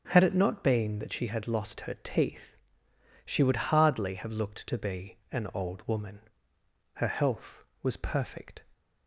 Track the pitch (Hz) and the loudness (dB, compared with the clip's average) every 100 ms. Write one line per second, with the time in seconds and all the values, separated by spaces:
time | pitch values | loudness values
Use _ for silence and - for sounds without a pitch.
0 | - 180 180 185 208 - 143 120 107 104 | 6 6 6 4 2 2 2 2 0 -4
1 | 101 - 110 113 110 113 104 - - 110 | -6 -6 -4 -4 -2 -2 -4 -8 -10 -8
2 | - - 131 - - - _ _ _ _ | -2 0 0 -2 -20 -20 _ _ _ _
3 | _ - - - 131 120 - 156 156 120 | _ -20 -6 2 4 4 2 6 6 4
4 | 95 92 110 110 104 - - 117 104 92 | -4 -4 -6 -4 -4 -4 -6 -4 -2 -4
5 | 98 - _ 131 104 - 90 95 - 110 | -8 -16 _ -4 -4 -4 -4 -4 -4 -2
6 | 104 101 - _ _ _ _ _ _ - | -4 -12 -20 _ _ _ _ _ _ -4
7 | 113 - 143 113 - - _ _ 135 - | -4 2 0 0 -8 -20 _ _ -4 -2
8 | - 143 127 - - - - _ _ _ | -2 -2 -2 -8 -14 -20 -20 _ _ _